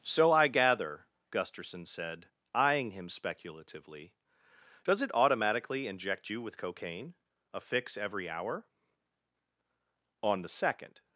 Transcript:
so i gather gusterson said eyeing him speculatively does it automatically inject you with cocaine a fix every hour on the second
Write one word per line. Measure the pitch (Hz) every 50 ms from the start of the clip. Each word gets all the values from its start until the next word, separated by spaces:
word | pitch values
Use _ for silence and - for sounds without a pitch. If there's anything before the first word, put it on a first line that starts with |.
| _
so | - - 156 160 165
i | 160 156 151
gather | 143 120 135 127 127 123 104 87 76 73 - _ _ _ _ _ _
gusterson | - 104 92 - - - 85 - - 87 85
said | - - - 85 82 82 82 85 _ _ _ _ _ -
eyeing | 117 135 143 147 143 127 110
him | 95 98 90
speculatively | 87 - - - 92 82 _ - 85 78 80 78 - - 78 71 76 78 73 78 87 _ _ _ _ _ _ _ _ _ - - - - - _
does | - 196 208
it | 277 254
automatically | - 120 127 139 135 110 107 107 107 120 - - 131 135 135
inject | 107 95 92 90 98 95 - - -
you | 107 117
with | 117 107 -
cocaine | - - 90 87 - 101 87 82 92 127 170 175 _ _ _ _ _ _ _
a | - 98
fix | - - 123 123 123 - -
every | 101 104 101 101 98 92 85
hour | 80 85 90 110 143 208 - _ _ _ _ _ _ _ _ _ _ _ _ _ _ _ _ _ _ _ _ _ _ _ _ _ _ _ _ _ _ _
on | - 104 101 92
the | 87 85
second | - - 196 160 - - - - _ - _ _ _